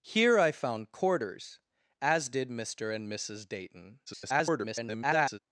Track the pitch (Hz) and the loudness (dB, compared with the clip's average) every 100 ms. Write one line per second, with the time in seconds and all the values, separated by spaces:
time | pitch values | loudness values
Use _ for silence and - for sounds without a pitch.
0 | - 220 240 226 165 - 131 110 107 - | 0 4 6 6 6 2 -4 -4 -8 -2
1 | 190 175 104 - - - _ _ _ _ | 0 2 0 -6 -16 -20 _ _ _ _
2 | 139 160 131 131 127 117 110 - 110 110 | 0 2 0 -2 -2 -6 -8 -6 -4 -4
3 | 107 107 - 107 101 101 92 90 90 123 | -4 -6 -6 -10 -10 -10 -10 -14 -20 -20
4 | - - - 139 160 151 110 113 117 110 | -18 -14 0 2 2 0 0 -4 -4 0
5 | 135 160 143 107 _ | 2 4 2 -2 _